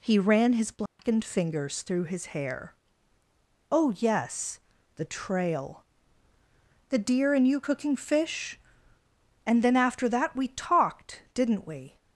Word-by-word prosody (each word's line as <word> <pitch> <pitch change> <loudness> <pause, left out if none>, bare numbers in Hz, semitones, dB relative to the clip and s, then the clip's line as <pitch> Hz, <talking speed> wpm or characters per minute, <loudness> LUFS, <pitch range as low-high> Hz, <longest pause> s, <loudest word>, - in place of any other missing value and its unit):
He 215 -3 +4
ran 220 +5 +5
his 225 -2 0
blackened 225 +1 -2
fingers 160 -9 -3
through 180 -2 -2
his 180 +1 -7
hair. 140 -5 -7 1.0
"Oh, 300 -4 +4
yes, 225 0 -1 0.4
the - - -6
trail 180 -4 -4 1.1
the 265 - +1
deer 255 +6 +2
and 255 -2 +5
you 280 +1 +2
cooking 285 0 -1
fish 320 - -2 0.8
and 230 +1 +4
then 245 +1 +5
after 250 0 +3
that 245 +4 0
we 265 -1 -1
talked, 350 - 0
didn't 230 -6 0
we?" 140 -3 -13
235 Hz, 130 wpm, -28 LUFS, 190-265 Hz, 1.1 s, ran